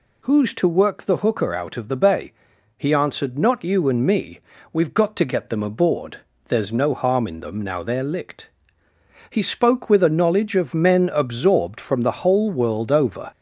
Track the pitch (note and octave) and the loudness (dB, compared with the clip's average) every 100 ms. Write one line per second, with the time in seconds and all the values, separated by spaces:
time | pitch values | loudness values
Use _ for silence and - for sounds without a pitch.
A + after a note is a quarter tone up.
0 | _ _ - D4 B3 - F3+ E3+ G3+ - | _ _ 0 2 2 0 0 2 2 0
1 | - D#3+ G#3+ A3 B2 F2 F2 B2 A2 C3+ | -2 0 0 0 -4 -4 -6 -8 -6 0
2 | G3 D3 C#2 _ _ _ _ _ C#3 D3 | 2 2 -6 _ _ _ _ _ 0 2
3 | C#3+ - C3+ B2+ G#3 B3 F3 G3 C#3+ A#2+ | 2 -2 -6 0 0 0 -2 0 2 2
4 | C#3 G3+ D2+ F2 _ - - D#3+ E3 - | 2 0 -2 -18 _ -20 -8 -4 -2 0
5 | G#3+ - C#3+ B2 - G#2+ G#2 G#2+ E3+ A#2 | 0 0 -2 -2 -4 -4 -4 0 0 0
6 | D#2 - _ _ _ A#2 G2+ A#2 D3 C3 | -6 -18 _ _ _ -2 -2 -2 -2 0
7 | B2+ B2+ G#2 D#2+ D#2+ G#2 G2 F2+ F2 B2+ | 0 0 -2 -6 -8 -8 -6 0 2 2
8 | C#3 E3+ - - - _ _ _ _ _ | -2 -6 -8 -18 -20 _ _ _ _ _
9 | _ - - A3 - - A#3+ B3+ - G#3 | _ -20 -6 -2 -2 2 2 2 2 4
10 | E3+ D#3 E3+ F#3+ G#3+ F#3+ E3 D#3+ F3 F3+ | 4 2 2 2 0 -2 -2 2 4 4
11 | F3+ D3 B2+ A#2 E3 E3+ F2 G2 - B2+ | 2 0 -2 0 2 2 -2 -10 -4 0
12 | A#2 - F3+ G3 G#3+ D3 A#2 A2 A2+ D3 | 0 0 0 2 0 0 0 0 0 2
13 | B2 - - _ | 0 -4 -14 _